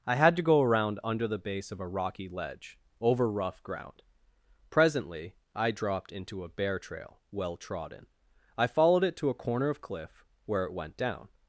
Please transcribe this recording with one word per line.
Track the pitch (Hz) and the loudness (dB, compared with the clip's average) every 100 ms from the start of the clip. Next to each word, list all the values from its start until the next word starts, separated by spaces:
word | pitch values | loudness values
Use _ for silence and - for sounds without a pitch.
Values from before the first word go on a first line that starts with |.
I | - | -2
had | 123 160 175 | 6 6 6
to | |
go | 165 151 | 6 6
around | 127 113 107 101 | 6 4 2 -2
under | 113 110 113 | -2 -2 0
the | 104 | -2
base | 101 98 - | -4 -6 -6
of | 95 | -8
a | 92 | -6
rocky | 95 92 - 92 | -2 -4 -6 -10
ledge, | 90 78 65 - - _ _ | -6 -8 -8 -18 -20 _ _
over | 117 127 117 | 2 4 2
rough | 101 92 - | 0 -2 -6
ground. | - 90 - _ _ _ _ _ _ _ _ | -8 -8 -8 _ _ _ _ _ _ _ _
Presently | 156 160 143 85 82 90 _ _ | 4 4 2 -6 -10 -12 _ _
I | - 113 | -2 -2
dropped | 107 107 95 - | 0 -2 -2 -4
into | 98 92 98 | -10 -8 -10
a | 87 | -10
bear | - 98 95 | -4 -2 -2
trail, | - 82 - - _ | -6 -12 -12 -20 _
well | 101 90 87 | -6 -6 -6
trodden. | - 92 - 101 - _ _ _ _ - | -8 -8 -8 -14 -20 _ _ _ _ -2
I | 120 | 0
followed | - 160 180 | 4 4 4
it | 185 - | 2 0
to | 143 | -2
a | |
corner | 120 - 120 143 | -2 -4 0 -2
of | 143 | -2
cliff | - 92 78 - _ _ - | -8 -10 -10 -18 _ _ -4
where | 101 | -2
it | 90 | -2
went | 90 78 - | -6 -8 -4
down. | 123 92 - _ | -4 -4 -12 _